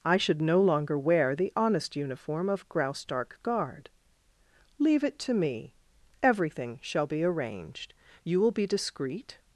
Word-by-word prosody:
I 170 +3 +5
should 185 -5 +1
no 165 +4 +5
longer 150 -5 +3
wear 150 -2 +3
the 185 +6 -1
honest 220 -11 +1
uniform 145 +6 -4
of 195 -2 -3
Graustark 135 -5 -3
guard." 235 -1 -3 0.9
"Leave 300 0 +4
it 285 0 -2
to 255 - -2
me. 150 - -2 0.5
Everything 155 - +2
shall 155 -4 -1
be 155 +2 -3
arranged. 120 - -4 0.3
You 180 +2 +1
will 225 +4 +5
be 215 -3 0
discreet? 190 - -4
165 Hz, 145 wpm, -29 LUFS, 145-200 Hz, 0.9 s, I